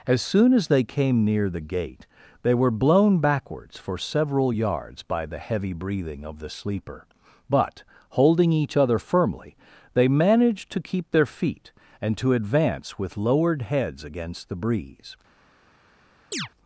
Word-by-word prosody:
As 125 -1 +3
soon 230 +6 +5
as 225 -10 +3
they 140 -4 +4
came 130 -1 +1
near 105 -1 +1
the 85 -2 -7
gate 75 -4 -7 0.3
they 120 +1 +3
were 125 +1 +3
blown 175 - +5
backwards 145 -3 -2
for - - -8
several 140 -4 0
yards 110 -3 -3
by 80 -1 -5
the 80 - -10
heavy 100 -5 -4
breathing 85 -5 -7
of 75 0 -12
the 75 0 -11
sleeper, 100 +2 -9 0.4
but, - - 0 0.3
holding 165 +6 +5
each 155 -3 0
other 125 -5 +4
firmly, 180 +7 -1 0.3
they 125 +1 +4
managed 205 - +3
to 195 - -3
keep 180 +1 -6
their 155 -2 +5
feet - - -6 0.3
and 110 +1 -2
to 130 0 +1
advance 125 +7 0
with 95 0 -7
lowered 140 +6 +1
heads 95 - -3
against 85 +2 -10
the 100 - -7
breeze. 95 -9 -6
125 Hz, 150 wpm, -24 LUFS, 95-155 Hz, 0.4 s, soon